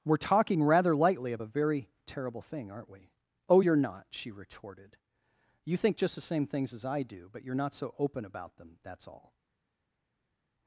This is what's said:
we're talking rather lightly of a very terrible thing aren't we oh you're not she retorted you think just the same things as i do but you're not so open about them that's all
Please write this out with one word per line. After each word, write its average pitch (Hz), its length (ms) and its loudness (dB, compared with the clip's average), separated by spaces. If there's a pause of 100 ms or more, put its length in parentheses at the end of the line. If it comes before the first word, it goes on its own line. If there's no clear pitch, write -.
we're 151 140 2
talking 196 460 4
rather 165 320 6
lightly 143 360 2
of 117 120 -6
a 113 60 -6
very 147 440 -2 (160)
terrible 123 340 -10
thing 120 300 -12
aren't 104 180 -14
we 98 220 -20 (380)
oh 185 120 10
you're 170 200 6
not 95 320 0
she - 200 -12
retorted 98 680 -18 (640)
you 175 140 -2
think 208 180 2
just - 200 0
the - 60 -8
same 151 240 -2
things 135 280 -4
as 110 100 -12
i 139 180 -4
do 98 300 -12
but 113 120 -16
you're 127 100 -6
not 139 200 -2
so 127 240 -8
open 139 280 -2
about 90 320 -14
them 82 240 -20
that's - 260 -16
all - 240 -20 (1300)